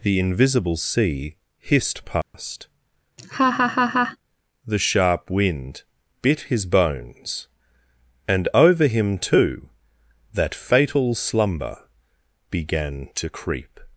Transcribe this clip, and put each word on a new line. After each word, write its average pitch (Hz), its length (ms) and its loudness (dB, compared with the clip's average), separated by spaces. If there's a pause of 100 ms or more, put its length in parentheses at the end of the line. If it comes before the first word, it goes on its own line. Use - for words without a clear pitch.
The 98 160 2
invisible 92 580 2
sea 76 580 -2 (240)
hissed - 460 -2
past; - 640 -8 (2000)
the 107 120 -2
sharp 90 520 2
wind 82 540 -2 (380)
bit 147 200 2
his 104 240 -4
bones, 76 840 -2 (800)
and 95 280 0
over 160 320 6
him, 104 320 0
too, 98 500 0 (640)
that 80 220 -2
fatal 131 600 0
slumber 87 640 -2 (720)
began 76 680 -4
to 80 120 -6
creep. - 520 -8 (160)